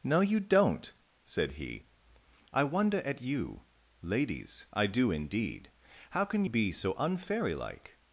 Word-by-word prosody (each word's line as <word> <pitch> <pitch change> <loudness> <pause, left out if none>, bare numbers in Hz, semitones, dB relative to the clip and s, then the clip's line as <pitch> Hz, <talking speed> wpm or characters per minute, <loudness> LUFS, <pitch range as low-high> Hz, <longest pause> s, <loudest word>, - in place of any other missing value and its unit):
"No 160 +4 +4
you 210 +3 +4
don't!" 195 0 +4 0.3
said 65 - -1
he. 70 -5 -9 0.7
"I 135 - +5
wonder 195 +6 +2
at 140 -1 -4
you, 135 +3 -3 0.4
ladies, 110 - -2
I 105 0 +3
do 120 +4 +3
indeed. 75 -1 -3 0.4
How 200 +2 +2
can 200 -1 +1
be 110 - +2
so 95 +3 0
unfairylike? 185 +7 -3
145 Hz, 135 wpm, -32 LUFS, -, 0.7 s, I